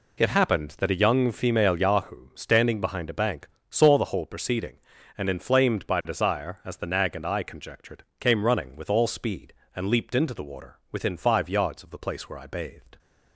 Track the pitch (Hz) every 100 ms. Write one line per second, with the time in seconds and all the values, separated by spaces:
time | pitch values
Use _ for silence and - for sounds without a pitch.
0 | _ - 113 127 190 85 76 - 95 92
1 | 104 131 123 110 123 113 104 85 92 101
2 | - 64 - - - 113 120 110 95 92
3 | 78 82 107 78 - _ _ - 151 143
4 | 101 95 80 101 - 120 78 60 _ -
5 | - - 95 90 - 131 131 110 - 90
6 | - - 104 78 76 92 95 87 85 92
7 | 95 85 82 101 92 80 76 69 - 73
8 | _ _ 123 113 107 113 65 69 80 107
9 | 117 - 117 90 - _ _ - 95 117
10 | - 123 151 113 71 67 - _ _ 104
11 | 107 87 120 110 82 101 90 - 80 82
12 | - 78 - 73 73 87 76 - - -
13 | _ _ _